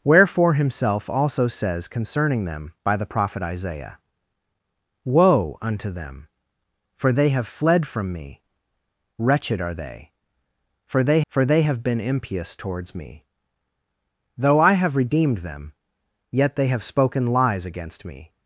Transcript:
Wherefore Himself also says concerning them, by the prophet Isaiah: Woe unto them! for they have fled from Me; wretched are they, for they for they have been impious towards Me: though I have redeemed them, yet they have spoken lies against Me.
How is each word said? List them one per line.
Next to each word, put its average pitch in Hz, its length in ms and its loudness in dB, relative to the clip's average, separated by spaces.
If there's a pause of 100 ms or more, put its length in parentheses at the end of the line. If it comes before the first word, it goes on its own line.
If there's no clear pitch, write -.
Wherefore 170 520 6
Himself 123 540 0
also 135 380 0
says 90 400 -4
concerning 123 580 -2
them, 78 280 -8 (100)
by 101 140 0
the 101 80 -4
prophet 98 380 -4
Isaiah: 85 560 -8 (1040)
Woe 131 560 4
unto 107 300 -4
them! 73 360 -12 (680)
for 131 180 0
they 147 160 4
have 131 180 0
fled 165 400 2
from 98 240 -4
Me; 73 300 -10 (760)
wretched 117 420 0
are 87 140 -4
they, 67 360 -12 (760)
for 131 180 0
they 151 240 4
for 131 180 0
they 151 180 4
have 131 220 0
been 117 160 0
impious 101 560 -4
towards 90 360 -6
Me: 73 320 -12 (1120)
though 143 220 2
I 170 140 6
have 180 240 0
redeemed 135 420 0
them, 76 360 -10 (580)
yet 135 240 0
they 139 100 0
have 127 160 -2
spoken 131 420 0
lies 120 400 0
against 85 400 -10
Me. 78 280 -16 (140)